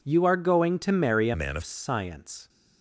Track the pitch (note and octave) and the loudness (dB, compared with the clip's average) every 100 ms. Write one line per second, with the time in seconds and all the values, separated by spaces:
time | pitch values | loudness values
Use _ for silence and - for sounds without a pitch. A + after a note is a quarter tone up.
0 | C#3 E3 F3+ F#3 F3 E3+ E3+ F3+ - G3 | 0 2 2 2 2 2 2 0 0 2
1 | C#3 A2 A2+ E2+ C#2+ D2 - - - A#2 | 2 2 2 0 -4 -6 -8 -12 -6 -4
2 | F2+ D2+ - - - _ _ _ | -6 -10 -16 -18 -20 _ _ _